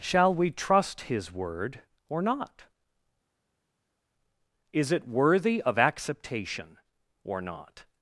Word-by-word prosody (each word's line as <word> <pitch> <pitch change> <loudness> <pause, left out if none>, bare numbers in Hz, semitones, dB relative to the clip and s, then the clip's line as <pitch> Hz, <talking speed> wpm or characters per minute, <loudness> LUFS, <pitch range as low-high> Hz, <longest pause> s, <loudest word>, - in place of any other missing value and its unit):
Shall 185 +1 +5
we 175 0 +2
trust 195 +5 +2
His 105 - -5
word 90 +7 -7 0.3
or 160 +4 -3
not? 245 +7 -3 2.1
Is 150 0 0
it 165 -8 0
worthy 180 - +4
of - - 0
acceptation 145 - -1 0.5
or 95 -1 -5
not? 90 -3 -13
150 Hz, 105 wpm, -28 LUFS, -, 2.1 s, Shall